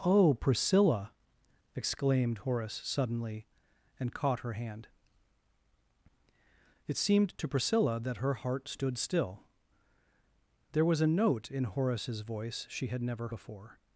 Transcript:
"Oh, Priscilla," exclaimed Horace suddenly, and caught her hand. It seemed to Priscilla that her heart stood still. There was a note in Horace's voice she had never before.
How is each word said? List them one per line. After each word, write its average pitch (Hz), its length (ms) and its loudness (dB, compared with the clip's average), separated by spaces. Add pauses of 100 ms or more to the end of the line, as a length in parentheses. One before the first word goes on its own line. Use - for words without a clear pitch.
"Oh, 180 300 6
Priscilla," 127 760 4 (640)
exclaimed 127 640 2
Horace 117 480 -4
suddenly, 117 640 -2 (500)
and 120 160 -4
caught 131 260 -2
her 120 120 -6
hand. 110 340 -8 (2000)
It 143 100 -4
seemed 202 400 2
to 147 120 -4
Priscilla 135 520 0
that 120 180 -6
her 135 160 0
heart 131 340 -4
stood 131 280 -4
still. 107 460 -4 (1300)
There 151 140 2
was 165 160 2
a 160 60 4
note 160 440 0
in 131 140 -2
Horace's 120 560 -2
voice 110 480 -8
she - 180 -6
had 120 160 -4
never 117 260 -4
before. 107 500 -12 (160)